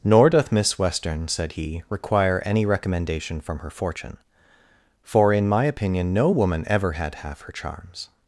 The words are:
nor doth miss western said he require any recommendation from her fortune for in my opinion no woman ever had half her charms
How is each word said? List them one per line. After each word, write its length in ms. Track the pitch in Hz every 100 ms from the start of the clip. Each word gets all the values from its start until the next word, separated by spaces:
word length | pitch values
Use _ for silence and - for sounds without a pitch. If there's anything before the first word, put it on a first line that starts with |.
nor 280 | 104 110 147
doth 200 | 165 131
miss 280 | 107 101 -
western 480 | 92 - 85 78 82
said 240 | - 80
he 340 | - 78 82 -
require 540 | 104 - 104 95 92
any 220 | - 104 104
recommendation 760 | 98 95 87 82 80 - 80
from 200 | - 78
her 100 | 76
fortune 480 | - 92 - - - _ _ _ _ _ _ _ _
for 300 | - 110 104
in 160 | 104 101
my 160 | 104
opinion 480 | 143 - 98 92 90
no 180 | 95 156
woman 360 | 180 95 82 -
ever 260 | 104 92
had 240 | 76 78 -
half 260 | 76 71
her 100 | -
charms 580 | - 76 76 90 - - _